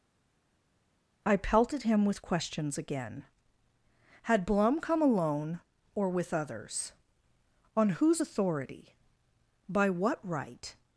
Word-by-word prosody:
I 205 Hz, -, +5 dB
pelted 235 Hz, +8 st, +2 dB
him 215 Hz, -2 st, +4 dB
with 200 Hz, -1 st, -1 dB
questions 160 Hz, -4 st, -3 dB
again. 140 Hz, -4 st, -7 dB, 1.0 s
Had 225 Hz, -6 st, +2 dB
Blum 220 Hz, +9 st, +3 dB
come 325 Hz, -2 st, +1 dB
alone, 165 Hz, -, +1 dB, 0.3 s
or 200 Hz, -3 st, 0 dB
with 180 Hz, -1 st, -3 dB
others? 130 Hz, -10 st, -4 dB, 0.8 s
On 220 Hz, -2 st, +5 dB
whose 315 Hz, -, +3 dB
authority? 180 Hz, -, -3 dB, 0.7 s
By 200 Hz, +1 st, +3 dB
what 190 Hz, +5 st, 0 dB
right? 150 Hz, -, -8 dB
190 Hz, 105 wpm, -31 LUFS, 155-220 Hz, 1.0 s, I